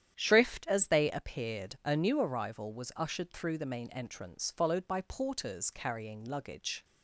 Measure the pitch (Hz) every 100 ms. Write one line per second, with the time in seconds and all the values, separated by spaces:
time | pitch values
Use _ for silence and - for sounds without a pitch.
0 | _ - - 220 247 - - 196 - 156
1 | 151 - - - 113 107 98 - 147 147
2 | 185 294 180 127 104 113 107 110 123 -
3 | 160 - 175 - 170 160 139 120 120 -
4 | 120 - 92 - - - 165 180 - 190
5 | - - 269 269 117 90 - - 135 113
6 | 107 107 110 143 - 76 - - _ _